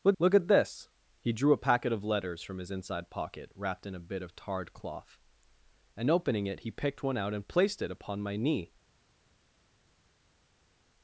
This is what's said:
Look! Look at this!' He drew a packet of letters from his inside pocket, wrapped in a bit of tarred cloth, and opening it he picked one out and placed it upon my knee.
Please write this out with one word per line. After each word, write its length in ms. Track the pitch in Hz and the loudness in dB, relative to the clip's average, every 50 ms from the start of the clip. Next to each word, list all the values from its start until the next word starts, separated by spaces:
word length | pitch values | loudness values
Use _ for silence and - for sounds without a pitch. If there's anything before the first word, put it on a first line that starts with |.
| _ | _
Look! 140 | 196 196 - | 4 4 6
Look 140 | 165 180 180 | 4 6 6
at 140 | 202 170 | 4 6
this!' 420 | 175 208 156 101 - - - - _ _ _ _ _ _ _ | 6 6 6 6 2 -4 -16 -18 _ _ _ _ _ _ _
He 100 | _ 120 | _ -2
drew 220 | 117 107 135 147 143 | 0 4 6 6 6
a 40 | |
packet 340 | 123 - - 120 120 - 123 | 6 6 2 4 4 2 0
of 120 | 117 104 101 | -2 0 0
letters 380 | 107 107 101 95 90 85 85 | 0 0 0 0 -4 -8 -8
from 160 | - - 95 | -8 -8 -8
his 140 | 92 92 87 | -8 -6 -6
inside 380 | 98 95 92 - 95 87 87 _ | -6 -8 -6 -4 -6 -6 -6 _
pocket, 420 | - 98 80 - - - 69 - - | -6 -6 -6 -6 -8 -14 -14 -14 -10
wrapped 300 | 95 101 95 92 - - | -6 -4 -4 -4 -4 -8
in 100 | 104 92 | -10 -10
a 40 | 90 | -10
bit 220 | 85 87 98 92 | -8 -8 -8 -8
of 140 | 92 87 _ | -8 -10 _
tarred 380 | - - - 98 92 90 - _ | -14 -8 -6 -6 -6 -6 -8 _
cloth, 440 | - - 87 76 78 - _ - _ _ _ _ _ _ _ _ _ _ _ _ _ _ _ _ | -12 -10 -10 -10 -10 -12 _ -20 _ _ _ _ _ _ _ _ _ _ _ _ _ _ _ _
and 140 | 101 117 135 | -4 0 2
opening 360 | 165 180 - 151 117 104 101 | 2 2 2 0 0 0 0
it 160 | 98 95 - | -2 -4 -4
he 120 | - 113 | -8 -10
picked 320 | - - - 143 - - - | -8 -4 -4 -4 -4 -2 -4
one 140 | 135 131 113 | -2 -2 0
out 160 | 98 104 104 | -2 -2 -4
and 140 | 104 101 - | -6 -8 -2
placed 340 | - 175 190 208 - - | 2 2 2 2 0 -6
it 100 | 101 85 | -6 -6
upon 300 | 90 - - - 101 101 | -6 -10 -8 -8 -6 -6
my 140 | 101 101 101 | -4 -4 -4
knee. 360 | 104 113 147 156 104 82 - _ _ _ _ _ _ _ _ _ _ _ _ _ _ _ _ _ _ _ _ _ _ _ _ _ _ _ _ _ _ _ _ _ _ _ _ _ _ _ _ _ _ _ _ _ _ | 0 0 0 0 0 -4 -8 _ _ _ _ _ _ _ _ _ _ _ _ _ _ _ _ _ _ _ _ _ _ _ _ _ _ _ _ _ _ _ _ _ _ _ _ _ _ _ _ _ _ _ _ _ _